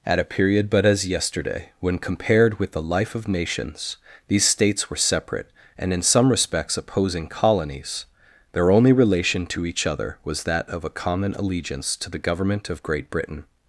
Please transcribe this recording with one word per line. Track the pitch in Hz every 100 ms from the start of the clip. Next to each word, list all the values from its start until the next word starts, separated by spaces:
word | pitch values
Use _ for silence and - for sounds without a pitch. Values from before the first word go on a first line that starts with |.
At | - 87
a |
period | 90 - 98 104 104
but | 104
as | 104 101 92
yesterday, | 90 - 87 73 87 - _
when | 90 90
compared | - 87 - 110 113 101
with | 95
the | -
life | 80 87 110 113
of | 107
nations, | 90 82 - 60 - - - - - _
these | 101 -
States | - 104 104 -
were | -
separate, | - 85 - - - _ _ -
and | 92
in | 90
some | - 123 131
respects | 110 - 85 78 -
opposing | - - 98 87 78
colonies; | - 110 104 76 69 - - - _ _ _ _
their | 87 87
only | 101 127
relation | 127 113 90 90 95 87
to | - 85
each | - -
other | 73 52 -
was | - 76
that | - 82 -
of | 85 80
a |
common | - 90 90 101 -
allegiance | 98 90 78 69 - -
to | -
the | 80
Government | - 85 95 104 -
of | 82
Great | - 76 69
Britain. | 82 - 82 - _